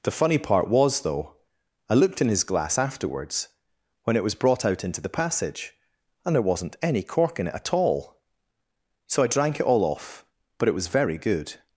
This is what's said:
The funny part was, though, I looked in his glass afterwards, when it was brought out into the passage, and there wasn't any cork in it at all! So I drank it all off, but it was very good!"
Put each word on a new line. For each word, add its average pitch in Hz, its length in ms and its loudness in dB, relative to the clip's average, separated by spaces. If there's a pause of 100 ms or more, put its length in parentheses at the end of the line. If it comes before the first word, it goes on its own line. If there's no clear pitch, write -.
The - 80 0
funny 160 260 2
part 98 300 2
was, 131 340 4
though, 76 340 -4 (540)
I 107 40 4
looked 156 280 4
in 127 80 4
his 101 140 0
glass 78 340 -2
afterwards, 73 720 -4 (540)
when 113 120 2
it 107 80 2
was 104 120 -2
brought 127 300 2
out 95 180 0
into 87 180 -6
the 95 80 -6
passage, - 640 -4 (500)
and 175 100 0
there 131 80 4
wasn't 90 400 -2
any 139 200 0
cork - 380 0
in 87 80 -2
it - 60 -6
at - 220 -6
all! 120 440 -2 (880)
So - 160 0
I 120 40 2
drank 143 320 -2
it - 60 -2
all 117 180 4
off, - 420 -6 (320)
but 117 100 2
it 90 60 2
was 87 140 -4
very 107 300 0
good!" 82 380 -2 (200)